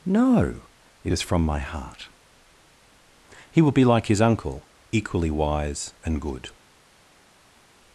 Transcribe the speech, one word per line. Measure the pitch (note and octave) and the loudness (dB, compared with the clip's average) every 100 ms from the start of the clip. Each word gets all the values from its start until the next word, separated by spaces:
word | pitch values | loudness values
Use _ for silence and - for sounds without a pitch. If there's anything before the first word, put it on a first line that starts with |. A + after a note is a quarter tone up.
No! | F3+ G3+ C4 A#3 C#2+ A#1+ - _ _ _ | 0 2 4 4 2 -4 -18 _ _ _
It | - | -4
is | F2 | -4
from | - F2 | 0 0
my | D#2+ D2 | 0 -2
heart. | C2+ D2+ B1+ - - _ _ _ _ _ _ _ _ _ _ _ _ - - | -6 -10 -12 -18 -20 _ _ _ _ _ _ _ _ _ _ _ _ -20 -2
He | E3 | 2
will | D3+ | 4
be | C3 | 4
like | B2 A#2 - | 4 4 2
his | G2+ | 2
uncle, | A2+ A2 D2+ C2+ - _ _ | 4 2 -4 -12 -16 _ _
equally | A2 - F#2+ E2 | -4 -2 -4 -2
wise | D2+ D2+ D2+ D2 C#2+ - _ | -2 -2 -2 -4 -8 -14 _
and | - D2+ | -6 -6
good. | D2 B1+ - - _ _ _ _ _ _ _ _ _ _ _ _ _ | -6 -12 -16 -20 _ _ _ _ _ _ _ _ _ _ _ _ _